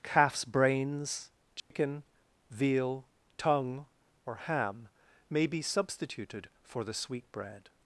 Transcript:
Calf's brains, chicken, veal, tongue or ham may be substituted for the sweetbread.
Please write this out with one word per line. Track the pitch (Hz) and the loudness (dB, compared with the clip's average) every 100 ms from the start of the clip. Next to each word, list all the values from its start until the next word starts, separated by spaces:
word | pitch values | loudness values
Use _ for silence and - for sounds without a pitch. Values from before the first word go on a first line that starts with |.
Calf's | - 156 143 - | 4 6 6 4
brains, | 120 131 131 135 139 143 143 - - _ _ | -2 4 6 4 -2 -4 -4 -8 -10 _ _
chicken, | - _ - 143 147 - _ _ _ _ | -18 _ -2 -2 -2 -12 _ _ _ _
veal, | 107 139 131 127 131 - _ _ - | 0 2 4 0 -4 -10 _ _ -2
tongue | 165 147 127 131 147 _ _ _ | 2 2 2 -6 -12 _ _ _
or | - | -10
ham | 113 - 156 104 107 110 _ _ _ _ | -8 -2 0 0 -4 -16 _ _ _ _
may | 151 | 0
be | 156 160 | 2 0
substituted | - 202 196 - 143 - 104 107 - _ | -2 -2 -2 -6 -8 -8 -10 -12 -14 _
for | - 123 | -10 -6
the | 107 | -4
sweetbread. | 110 - 123 _ 107 101 101 - _ | -6 -6 -8 _ -10 -10 -14 -20 _